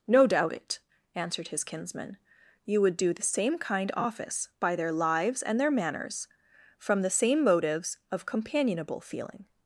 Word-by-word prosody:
No 260 +4 +9
doubt - - +3
it, - - -6 0.4
answered 170 -1 -4
his 150 - -1
kinsman, 180 +6 -9 0.5
you 210 0 +2
would 190 -4 +4
do 180 -2 +2
the 200 - -15
same 245 - +2
kind 195 - -2
office 235 -2 -3
by 175 -2 +1
their 165 -1 -2
lives 165 +10 +1
and 220 +2 -1
their 295 +2 +3
manners, 270 - -2 0.5
from 205 -2 +1
the 185 - +1
same 245 +10 +4
motives 170 - +2
of 190 - -5
companionable 230 - -1
feeling. - - -10
195 Hz, 160 wpm, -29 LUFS, 170-235 Hz, 0.5 s, No